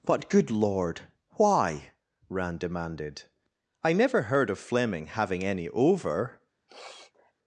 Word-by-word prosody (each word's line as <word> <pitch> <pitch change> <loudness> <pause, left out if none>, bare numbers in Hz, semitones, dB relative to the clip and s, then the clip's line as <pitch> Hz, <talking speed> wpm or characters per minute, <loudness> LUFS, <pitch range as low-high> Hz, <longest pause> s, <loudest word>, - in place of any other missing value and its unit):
"But - - 0
good 200 -5 +5
Lord, 100 -6 0 0.3
why?" 105 - +3 0.4
Rand 90 -2 -5
demanded. 80 -4 -7 0.6
"I 160 0 +4
never 230 +1 +4
heard 135 -1 +2
of - - -2
Fleming 115 -10 -2
having 95 -1 -3
any 95 -3 -3
over." - - +1
95 Hz, 115 wpm, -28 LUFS, 85-135 Hz, 0.6 s, good